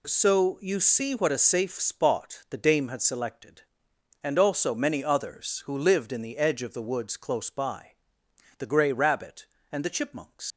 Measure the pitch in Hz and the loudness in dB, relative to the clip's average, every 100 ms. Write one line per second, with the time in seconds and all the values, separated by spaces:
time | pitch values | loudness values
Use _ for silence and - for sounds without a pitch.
0 | - - 202 196 185 - 190 196 - - | -6 0 4 4 2 0 -6 0 2 2
1 | 277 262 165 135 - 180 190 - - - | -2 0 0 2 2 2 0 -4 -8 2
2 | 151 92 - - _ 123 156 156 127 123 | 2 2 -4 -20 _ 0 2 2 0 -2
3 | - 123 117 _ - - _ _ _ _ | -2 -2 -6 _ -20 -20 _ _ _ _
4 | _ _ 143 147 202 180 143 113 143 147 | _ _ -2 4 4 4 -2 0 0 0
5 | 143 143 101 - - - - 139 165 180 | 0 0 0 -10 -10 -10 -8 0 2 2
6 | 110 120 113 123 151 123 123 123 113 127 | 0 -8 -8 -2 0 0 -6 -8 -4 -4
7 | 107 - - 120 - - 135 104 - _ | -4 -10 -4 -4 -4 -4 -4 -6 -14 _
8 | _ _ _ _ _ _ 113 147 147 123 | _ _ _ _ _ _ 0 2 4 2
9 | 151 131 87 - - _ _ 143 147 - | 2 2 -4 -18 -20 _ _ -6 -4 -4
10 | 294 110 80 _ - | -6 -8 -18 _ -12